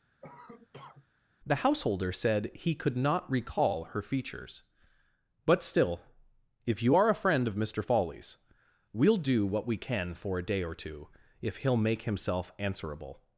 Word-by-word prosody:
The - - +2
householder 100 - +1
said 110 +2 +1
he 165 - -1
could 130 - -2
not 145 +8 +1
recall 120 -9 0
her 105 - -5
features. 130 +5 -5 0.8
"But - - +5
still, - - +3 0.7
if 115 -2 -1
you 120 +3 +5
are 200 +5 +7
a 215 - +2
friend 150 -11 +3
of 105 -3 -4
Mister 110 0 0
Fawley's 105 - -1 0.5
we'll 150 - +5
do 130 - +2
what 105 +3 -2
we 115 -2 0
can 90 -1 -4
for 90 +1 -4
a 90 - -6
day 95 -1 -1
or 85 -1 -6
two, 75 -2 -10 0.3
if - - -4
he'll 130 -2 +1
make 110 0 +1
himself 90 -5 -1
answerable?" 80 -8 -6
110 Hz, 155 wpm, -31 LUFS, 90-130 Hz, 0.8 s, are